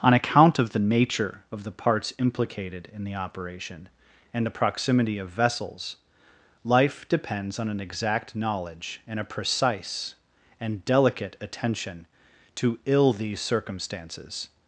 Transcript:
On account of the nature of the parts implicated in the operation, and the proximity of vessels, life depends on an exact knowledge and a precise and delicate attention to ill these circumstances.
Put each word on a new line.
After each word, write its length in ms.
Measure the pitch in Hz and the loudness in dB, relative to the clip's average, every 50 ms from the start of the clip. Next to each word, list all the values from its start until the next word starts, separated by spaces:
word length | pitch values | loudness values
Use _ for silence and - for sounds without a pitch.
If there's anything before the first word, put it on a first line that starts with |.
| - | 8
On 100 | 127 123 | 6 6
account 420 | 123 - - - 143 156 170 - | 6 4 4 8 8 8 8 8
of 140 | - 123 110 | 4 0 0
the 80 | - 110 | 0 0
nature 600 | 101 104 113 117 123 120 - - 107 92 90 95 _ _ | 2 4 4 4 2 2 0 -4 -4 -4 -4 -12 _ _
of 120 | - 104 101 | -14 -10 -10
the 80 | 107 | -12
parts 400 | 95 - - 120 113 110 127 - - | -12 0 2 2 2 2 0 -6 -4
implicated 720 | - 127 127 120 - 120 113 - - 98 92 90 90 85 - 107 | 0 -2 0 0 0 -4 -4 -4 -10 -8 -8 -10 -12 -14 -14 -10
in 80 | 104 101 | -8 -8
the 100 | 101 98 | -6 -6
operation, 760 | 98 95 90 - 95 90 90 90 90 - - 92 80 90 - _ _ _ _ _ _ _ _ - | -6 -8 -8 -8 -10 -10 -10 -10 -12 -12 -12 -14 -16 -16 -20 _ _ _ _ _ _ _ _ -4
and 120 | 117 113 | -2 -2
the 60 | 110 | -2
proximity 680 | - - 120 104 - - - - 127 123 120 110 104 | 0 2 0 0 2 0 0 2 4 4 4 2 -2
of 120 | 101 95 92 | -4 -6 -8
vessels, 680 | 87 104 117 120 - - 107 92 - 73 - - - _ _ _ _ _ _ _ _ _ _ _ _ _ _ | 0 2 2 2 2 -2 -8 -8 -8 -12 -14 -14 -14 _ _ _ _ _ _ _ _ _ _ _ _ _ _
life 420 | 117 120 127 139 147 - - - _ | 4 4 4 4 4 0 -8 -2 _
depends 500 | 170 165 - - 104 101 98 98 101 - | -2 -2 0 -4 -6 -4 -4 -6 -6 -4
on 80 | 113 | -4
an 140 | 107 104 98 | -4 -4 -4
exact 520 | 98 87 - - 113 107 107 113 - - - | -6 -8 -8 -4 -2 0 0 -2 -4 -6 -6
knowledge 680 | 107 110 110 107 95 87 85 82 85 - - - - _ | -4 -2 -2 -2 -2 -4 -8 -10 -12 -12 -14 -14 -14 _
and 140 | - 113 107 | -10 -8 -8
a 60 | 104 | -8
precise 920 | - - - 98 - - - 135 131 110 95 - - - - - - - _ _ _ _ _ _ _ _ _ | -6 -8 -6 -4 -4 0 2 2 0 0 -2 -8 -10 -10 -10 -10 -12 -14 _ _ _ _ _ _ _ _ _
and 240 | 117 110 107 98 - | -6 -6 -6 -6 -2
delicate 500 | - 127 135 139 123 - - 104 92 - _ | 2 4 6 6 4 2 0 -10 -12 -10 _
attention 640 | 107 98 - - - 117 110 - - - 87 85 85 _ _ _ _ _ _ _ _ _ _ | -14 -14 -8 -4 -2 -2 -2 -2 -6 -10 -12 -14 -18 _ _ _ _ _ _ _ _ _ _
to 240 | - - 120 117 - _ | -2 -2 -2 -2 -2 _
ill 260 | 139 139 143 143 135 | 2 4 6 6 4
these 300 | 113 101 110 104 104 98 | 4 2 -4 -6 -6 -6
circumstances. 1080 | - - 123 110 - - 98 90 - - 104 90 82 82 - - 69 76 - - - - _ _ _ | -4 -2 -2 -2 -2 -4 -10 -10 -8 -8 -10 -10 -10 -14 -14 -16 -14 -14 -12 -14 -14 -14 _ _ _